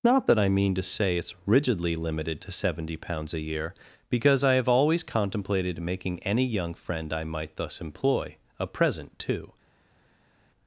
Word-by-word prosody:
Not 250 +2 +5
that 110 - +6
I 100 - +4
mean 95 -1 +3
to 95 - 0
say 90 0 +2
it's 85 - -4
rigidly 105 - +3
limited 80 -1 -3
to 95 +2 -11
seventy 80 -4 0
pounds 80 -1 -5
a 80 - -2
year, 80 +2 -4 0.3
because 135 +3 +4
I 130 -1 +6
have 130 -1 +2
always 150 +7 +4
contemplated 100 - -1
making 90 +1 -4
any 115 +6 +2
young 90 -8 -2
friend 80 -2 -6
I 80 0 -2
might 80 0 -6
thus 85 0 -4
employ, 130 - -1 0.2
a - - -2
present - - -1
too. - - -3
90 Hz, 170 wpm, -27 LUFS, 80-115 Hz, 0.3 s, that